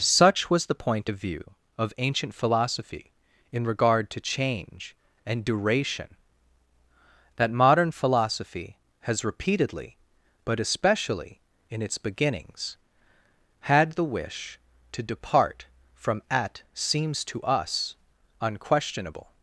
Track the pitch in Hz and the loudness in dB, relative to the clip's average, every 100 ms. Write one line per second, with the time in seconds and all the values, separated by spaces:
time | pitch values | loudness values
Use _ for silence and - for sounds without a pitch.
0 | - - 180 - - 175 - 151 - 110 | 2 6 6 6 0 0 0 -2 0 -2
1 | 104 98 98 76 - - _ - 110 - | -2 -4 -6 -6 -10 -20 _ -6 -6 -2
2 | 131 135 131 - 117 113 120 - - - | -4 -2 -6 -2 2 2 2 -4 -10 -14
3 | - _ _ _ _ 120 117 107 117 113 | -16 _ _ _ _ -4 -2 4 4 4
4 | 107 - - - 135 113 - - - _ | 0 -8 -6 -2 -2 -4 -8 -16 -20 _
5 | _ _ - 117 110 107 101 127 143 - | _ _ -6 -4 0 0 2 2 0 -8
6 | - - _ _ _ _ _ _ _ _ | -10 -18 _ _ _ _ _ _ _ _
7 | _ _ _ - 117 120 127 156 170 - | _ _ _ 0 0 6 6 6 4 0
8 | 131 123 110 - - 87 87 - _ _ | 2 2 2 -4 -8 -10 -10 -16 _ _
9 | - 110 107 - - 196 135 - - _ | -4 -2 -2 -2 -2 0 0 -2 -12 _
10 | _ _ _ _ - 113 110 - 185 214 | _ _ _ _ -4 -2 -2 2 2 2
11 | - 98 69 - _ _ _ 113 107 - | -2 -6 -6 -18 _ _ _ -6 -6 -4
12 | 110 101 147 98 - - - - _ _ | -6 0 0 0 -10 -12 -12 -12 _ _
13 | _ _ _ _ _ _ - 143 160 160 | _ _ _ _ _ _ 2 4 4 0
14 | 160 104 76 - - - _ _ _ - | -2 -2 -6 -10 -14 -16 _ _ _ -10
15 | 113 110 - 143 92 - - _ _ _ | -8 -8 2 4 4 -2 -20 _ _ _
16 | - 107 _ 131 101 - _ - - 151 | -2 -2 _ -2 -2 -10 _ -8 -2 -2
17 | 156 143 - - - 131 - - - - | -2 -4 -6 -6 0 0 -2 -6 -6 -12
18 | _ _ _ _ 113 104 - 151 - - | _ _ _ _ -6 -6 0 0 2 -8
19 | 90 - - _ | -8 -12 -18 _